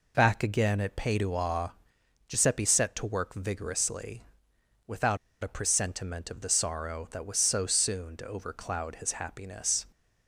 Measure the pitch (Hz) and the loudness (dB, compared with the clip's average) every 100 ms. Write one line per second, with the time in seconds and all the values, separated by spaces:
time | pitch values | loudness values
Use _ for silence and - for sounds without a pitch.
0 | _ - 113 107 110 104 107 101 98 - | _ 6 6 6 0 4 2 2 0 -2
1 | 123 104 98 87 87 82 87 - _ _ | 0 2 2 0 0 0 -2 -8 _ _
2 | _ _ _ - 135 - 104 - 110 - | _ _ _ 4 4 4 4 4 2 -2
3 | 110 101 87 101 98 92 85 - - 92 | -4 -2 -4 -4 -4 -4 -4 0 0 -2
4 | 104 117 - _ _ _ _ _ - 110 | -10 -12 -16 _ _ _ _ _ -10 2
5 | 120 101 _ _ 98 - 104 - 95 - | 2 2 _ _ -8 -4 0 2 0 -4
6 | 92 85 82 92 92 - 85 80 80 82 | -6 -6 -8 -8 0 0 0 -4 -6 -6
7 | 82 - 92 - - 107 92 - - 95 | -8 -10 -4 0 2 2 2 2 2 0
8 | 82 82 - 104 85 - - 87 82 - | -6 -12 -8 -8 -8 -10 -4 -4 -4 -6
9 | - - 85 - 95 - - - - _ | -6 -4 -8 -8 -12 -6 -2 -2 -4 _
10 | _ _ | _ _